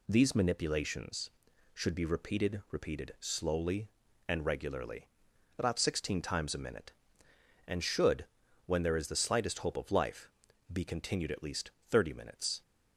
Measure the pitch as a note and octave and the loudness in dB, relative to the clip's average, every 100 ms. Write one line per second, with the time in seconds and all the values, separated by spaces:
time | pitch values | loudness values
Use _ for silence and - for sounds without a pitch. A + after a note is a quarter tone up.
0 | - G#2+ C3+ A2+ F2+ F2 E2 D2+ D2 - | 4 6 6 6 4 2 0 0 0 -6
1 | G1+ - - _ _ _ - - - E2+ | -8 -10 -10 _ _ _ -20 -4 -2 0
2 | D#2+ E2 - G2+ G2+ G#2 - - - D2 | 0 0 0 0 0 0 -6 -8 -4 -6
3 | C2+ - - - D#2+ D#2+ E2+ G2 A2 _ | -8 -10 -6 -2 0 0 0 -2 -4 _
4 | _ _ - E2+ D#2 C#2+ C#2+ C2 A#1 A1+ | _ _ -4 0 0 0 -2 -6 -6 -10
5 | - _ _ _ _ - B2 A#2 - - | -14 _ _ _ _ -2 -2 2 0 0
6 | - F#2 - F2 D2+ C#2 B1+ G#1 - _ | -2 -2 0 -2 -2 -4 -8 -10 -16 _
7 | _ _ - _ _ _ - F2+ - - | _ _ -20 _ _ _ -6 -4 -2 4
8 | D#3 C2+ - _ _ _ - F2+ E2+ D#2+ | 4 4 -6 _ _ _ 0 2 4 0
9 | D2+ D#2 - A#2 G2+ - F2 C#2 C#2 F#2+ | 0 -2 2 2 0 -2 -4 -4 2 2
10 | B1+ - - _ _ _ - F2+ E2+ E2+ | 2 -4 -20 _ _ _ -6 -4 -2 -4
11 | - G2 D2+ D2+ D2+ C#2 - _ _ A#2 | -2 -2 -2 -4 -4 -6 -8 _ _ 4
12 | F2 A#1+ A1+ - - - _ _ _ | 4 -4 -14 -6 -6 -6 _ _ _